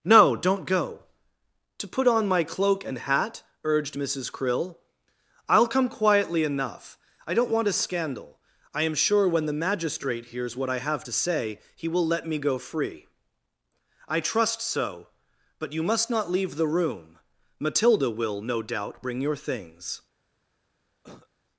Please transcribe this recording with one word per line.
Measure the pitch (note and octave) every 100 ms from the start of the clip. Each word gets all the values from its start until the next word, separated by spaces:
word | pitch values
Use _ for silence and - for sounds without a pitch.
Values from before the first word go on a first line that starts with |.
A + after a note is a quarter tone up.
"No, | E3+ A3 D#3+
don't | A2+ F3+ G3
go!" | C#3+ F#3 A#2+ F2 - _ _ _ _ _ _ _
"To | G3+
put | - B3
on | A3+ G#3
my | F#3
cloak | D#3+ - G3 G3
and | - B2+
hat?" | C3+ C#3 G#3+ - _ _
urged | D#3 D#3 C#3+ C#3+
Missus | C#3 C#3 B2
Krill. | - B2+ B2 F3+ E3+ _ _ _ _ _ _ -
"I'll | F#3 A#3+
come | C4 B3+
quietly | - G#3+ G3+ G3 E3+ D3+
enough. | C#3 B2+ E2+ - - _ _ -
I |
don't | F#3 A#3+
want | A3+ G#3
a |
scandal. | - - F3+ D#3+ A#2 D2+ - _ _ _
I | D3
am | D#3+
sure | D3+ - G#3 G3
when | E3 D3+
the | D3+
magistrate | E3+ G3+ D#3+ - C#3 A#2+ A#2
hears | B2 B2 A#2+
what | C3
I | B2+
have | C3 D3+
to | -
say | G#2+ - D#3+ A2+ G#2 _ -
he | E3
will | F3
let | E3 E3 E3
me | D#3
go | C#3+ C3
free." | - D#3+ B2+ D#2+ _ _ _ _ _ _ _ _ _ _
"I | - D#3+
trust | - A3+ A3 -
so. | - D3 A2+ F2 - _ _ _ _ _
But | D3
you | D#3
must | E3+ A3 -
not | A3+ F3+
leave | F#3 F#3 C#3+
the | D#3
room. | E3+ E3 G2+ D#2+ - _ _ _ _
Matilda | D3+ - A#3 G3+ C3
will, | A2 A2+ G2+
no | A2+ A#2
doubt, | A2 A2 G#2 -
bring | C3 B2
your | C#3+ C#3+
things." | - A#2+ E2+ E2 - - _ _ _ _ _ _ _ _ _ _ - - B2+ _ _